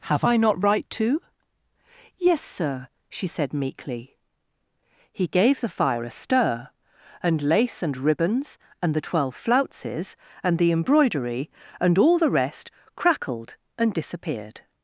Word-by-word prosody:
Have - - -1
I 240 - +5
not 215 -4 +3
right 205 +1 +2
to?' 240 +8 +1 1.0
'Yes, 355 -4 +3
sir,' 135 -7 -4 0.2
she 185 - -4
said 150 -4 -3
meekly. 135 -3 -6 0.9
He 185 - -2
gave 235 - +3
the 235 - -1
fire 120 -9 0
a 120 - -8
stir, 150 - 0 0.5
and 165 -4 +1
lace 200 +13 +1
and 145 -6 -2
ribbons, 165 - 0 0.2
and 165 -3 +1
the 155 - +1
twelve 145 -4 -1
flounces, 235 - -1 0.3
and 175 -2 +2
the 170 -1 +4
embroidery, 165 - +2 0.3
and 175 0 +4
all 335 - +6
the 325 - +3
rest - - -1 0.2
crackled 130 - -1 0.2
and 230 -2 +2
disappeared. 155 -10 -6
175 Hz, 140 wpm, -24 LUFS, 140-230 Hz, 1.0 s, all